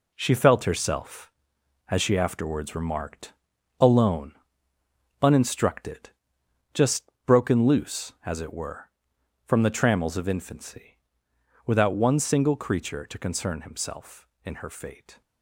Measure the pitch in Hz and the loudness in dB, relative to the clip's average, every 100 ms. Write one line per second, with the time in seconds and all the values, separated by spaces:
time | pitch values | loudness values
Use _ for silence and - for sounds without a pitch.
0 | _ - - 127 139 123 - 85 - 71 | _ -8 -2 4 4 4 0 -2 -2 -4
1 | - - - _ _ _ _ _ _ 95 | -8 -20 -20 _ _ _ _ _ _ -4
2 | - 95 90 - 80 78 76 82 82 76 | 0 0 0 -4 -6 -6 -8 -8 -6 -6
3 | 73 - - _ _ _ _ _ 127 120 | -8 -16 -20 _ _ _ _ _ 6 6
4 | 110 82 69 _ _ _ _ _ _ _ | 4 0 -8 _ _ _ _ _ _ _
5 | _ _ 139 143 123 - 101 - - 73 | _ _ 4 4 2 0 -2 -2 -14 -16
6 | - _ _ _ _ _ _ - 135 - | -20 _ _ _ _ _ _ 0 0 0
7 | _ _ - 123 123 120 117 139 90 - | _ _ 4 4 4 2 4 2 0 -12
8 | - _ 85 82 80 82 76 73 - _ | -14 _ -8 -8 -8 -10 -10 -12 -20 _
9 | _ _ _ _ - 117 110 - 123 98 | _ _ _ _ 0 2 2 2 2 2
10 | 82 90 90 92 - 78 - - - _ | 0 -4 -4 -6 -6 -16 -16 -18 -20 _
11 | _ _ _ _ _ _ - 110 107 98 | _ _ _ _ _ _ 0 2 2 2
12 | 117 147 - 143 143 143 - 90 - 73 | 2 2 2 2 2 0 -2 -4 -4 -10
13 | 73 - 92 87 95 80 78 80 - - | -12 -8 -6 -4 -4 -6 -10 -10 -10 -10
14 | - - _ _ - 76 82 - 71 - | -18 -20 _ _ -14 -12 -14 -12 -14 -16
15 | _ - _ _ | _ -20 _ _